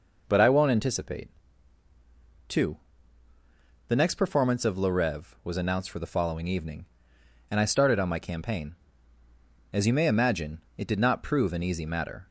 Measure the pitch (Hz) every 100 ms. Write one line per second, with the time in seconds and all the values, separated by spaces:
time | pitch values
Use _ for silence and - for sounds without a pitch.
0 | _ _ - 101 117 139 147 113 131 -
1 | - 73 - - _ _ _ _ _ _
2 | _ - - - - - 92 - _ _
3 | _ _ _ _ _ _ _ _ _ 120
4 | 175 - 190 147 127 123 113 92 95 90
5 | 82 73 80 - 87 87 90 92 - 85
6 | 80 90 85 80 85 92 78 76 - _
7 | _ _ _ _ _ 104 107 - 139 104
8 | 92 82 - 82 80 98 76 82 _ _
9 | _ _ - - _ _ _ 101 101 135
10 | 160 110 123 90 76 78 _ - 98 101
11 | 123 117 - 147 101 85 90 82 80 82
12 | 76 50 -